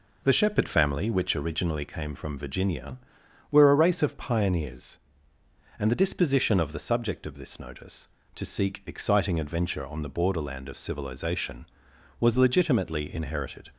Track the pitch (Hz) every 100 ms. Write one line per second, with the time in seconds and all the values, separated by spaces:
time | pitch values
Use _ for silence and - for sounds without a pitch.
0 | _ _ - 131 - - - 82 73 71
1 | 104 95 90 80 78 78 87 76 71 -
2 | 76 71 78 71 71 92 95 73 65 65
3 | _ _ _ _ _ 147 147 143 170 175
4 | 143 - - 117 101 90 71 64 - -
5 | _ _ _ _ _ _ _ - 107 117
6 | 190 - 160 131 - 98 73 76 - 120
7 | 110 80 80 69 67 - 64 64 - -
8 | - _ _ - - - 98 - - -
9 | - 104 95 82 76 85 87 78 69 78
10 | 71 80 92 85 71 67 67 65 - 73
11 | 67 64 82 87 - 62 - _ _ _
12 | - _ 117 113 127 180 170 117 87 78
13 | 76 87 71 76 65 - -